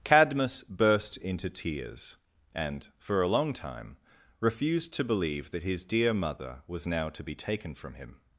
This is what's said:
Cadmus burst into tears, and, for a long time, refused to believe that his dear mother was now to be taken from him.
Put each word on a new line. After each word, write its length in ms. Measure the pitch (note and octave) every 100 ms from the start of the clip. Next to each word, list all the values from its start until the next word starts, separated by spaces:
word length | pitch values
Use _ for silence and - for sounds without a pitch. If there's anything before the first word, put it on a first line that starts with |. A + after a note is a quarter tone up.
Cadmus 600 | - D3+ D3+ C#3 C3 -
burst 540 | - F#2 A2 G#2+ - -
into 320 | F#2+ F2+ F#2
tears, 680 | - E2+ D2 A#1+ A#1+ - - _ _ _
and, 340 | - D2+ C#2+ - _
for 240 | - G2+
a 60 | F2+
long 260 | A#2 D#3
time, 440 | - C#2+ A#1+ A1 - _ - _ _
refused 540 | A2+ A2+ D3 E3 D#3+
to 100 | -
believe 480 | B2 G#2 E2 D2 C#2
that 120 | F2
his 220 | F2+ F2+
dear 280 | - A2+ A#2
mother 480 | G#2+ D#2+ C#2+ B1+ B1+ -
was 220 | F2 F2
now 220 | E2 D#2+
to 120 | -
be 140 | D#2 D2
taken 380 | - G#2+ E2
from 220 | C#2+ C#2 B1+
him. 240 | C2+ - _